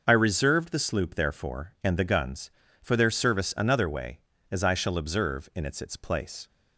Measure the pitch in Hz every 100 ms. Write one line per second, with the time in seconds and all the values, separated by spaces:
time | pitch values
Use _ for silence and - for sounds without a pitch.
0 | - 117 110 95 139 160 165 156 - 107
1 | 85 - 76 - 76 62 73 _ 98 87
2 | 92 95 65 65 - _ _ _ - 117
3 | 113 - 127 98 92 - 107 131 87 71
4 | 62 - _ _ _ 95 95 92 98 87
5 | 76 92 85 67 - - 71 - - -
6 | - 80 - - - _ _